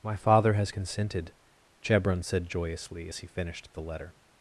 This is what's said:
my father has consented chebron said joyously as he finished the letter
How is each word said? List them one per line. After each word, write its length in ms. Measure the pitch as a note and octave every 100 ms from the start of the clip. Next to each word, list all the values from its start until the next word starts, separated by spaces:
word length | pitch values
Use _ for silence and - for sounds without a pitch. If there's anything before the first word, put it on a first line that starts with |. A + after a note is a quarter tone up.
my 120 | A2
father 380 | G#2 A2 A2 A2
has 180 | G#2 G2+
consented 640 | - F#2 - G#2 F#2 D#2+ _ _ _ _ _
chebron 420 | - G#2 G2 F2+
said 260 | F2 F#2 F2
joyously 600 | F2+ E2+ E2 - E2+ E2+
as 120 | -
he 80 | -
finished 460 | - E2+ - -
the 80 | -
letter 340 | D#2+ D#2 D#2+ _ _ _